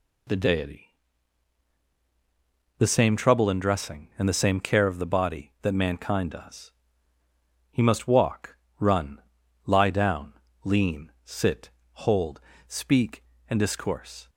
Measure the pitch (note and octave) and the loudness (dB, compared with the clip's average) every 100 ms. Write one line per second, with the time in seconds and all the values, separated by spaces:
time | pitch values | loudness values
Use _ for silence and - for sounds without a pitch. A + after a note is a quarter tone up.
0 | _ _ - G2 F2+ E2 C#2+ - _ _ | _ _ -6 -2 0 0 -4 -14 _ _
1 | _ _ _ _ _ _ _ _ _ _ | _ _ _ _ _ _ _ _ _ _
2 | _ _ _ _ _ _ _ _ A2+ - | _ _ _ _ _ _ _ _ 0 4
3 | A2+ G#2+ C3 B2 G#2 F#2+ F#2+ G2+ - D2 | 2 2 2 4 2 0 -2 -4 -6 -14
4 | D#2+ - G2 F2+ G#2 F#2+ - A2 G2+ F2+ | -16 -2 -2 2 0 0 0 2 2 -2
5 | F2 F#2+ F2+ D#2+ - _ G#2+ G2 F#2 E2+ | -2 0 -2 -6 -16 _ -4 0 -2 -4
6 | - G2 F2 D2+ - - - _ _ _ | -4 -2 -4 -8 -18 -20 -20 _ _ _
7 | _ _ _ _ _ _ _ - A#2 G#2+ | _ _ _ _ _ _ _ 0 2 2
8 | - B2 E2 - - _ _ _ G#2 F#2+ | 2 4 4 -4 -20 _ _ _ 2 2
9 | C#2+ C#2+ _ _ _ _ - G2 G2 G2 | -2 -14 _ _ _ _ 2 4 4 2
10 | G2+ D#2 D2 _ _ _ G2 G2+ F#2+ D2+ | 0 -2 -8 _ _ _ 0 2 2 -4
11 | D#2+ _ - - G#2 - - _ _ - | -14 _ -18 -2 -2 -2 -14 _ _ -6
12 | - G2+ D#2+ C#2 - - _ - - C3+ | 0 0 -2 -10 -20 -20 _ -14 0 0
13 | A2 - _ _ _ A2 G#2 - - - | 0 -8 _ _ _ -2 0 -2 -6 -8
14 | - - - | -10 -20 -20